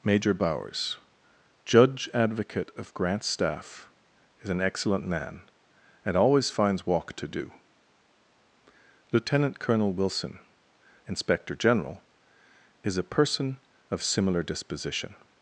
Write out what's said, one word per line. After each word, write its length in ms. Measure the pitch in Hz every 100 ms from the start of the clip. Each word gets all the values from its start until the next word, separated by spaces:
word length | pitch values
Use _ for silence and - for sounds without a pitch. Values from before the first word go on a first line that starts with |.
Major 300 | 104 101 104
Bowers, 640 | 95 90 69 50 - - - _ _ _ _ _ _
judge 460 | - 117 131 135 -
advocate 600 | 123 113 110 104 98 -
of 160 | - -
Grant's 320 | - 90 104 -
staff, 600 | - 85 76 - - - _ _ _ _ _
is 100 | 101
an 100 | 90
excellent 460 | 95 - 107 98
man, 380 | - 82 69 - - _ _ _ _ _
and 140 | 104 90
always 320 | 117 143 123
finds 380 | - 101 95 87
walk 280 | 85 - -
to 100 | 85
do. 260 | 87 65 - _ _ _ _ _ _ _ _ _ _ _ _ _ _ _
Lieutenant 480 | 120 - 143 143 -
Colonel 340 | - 113 104
Wilson, 460 | 90 95 - 67 - _ _ _ _ _ _
inspector 520 | - 92 - 87 - -
general, 440 | 110 117 67 - _ _ _ _ _ _ _ _
is 120 | 104 92
a 60 |
person 560 | - - 143 - 135 135 _ _ _
of 140 | 92
similar 400 | - - 95 87
disposition. 720 | 80 80 - 76 71 - - - _ _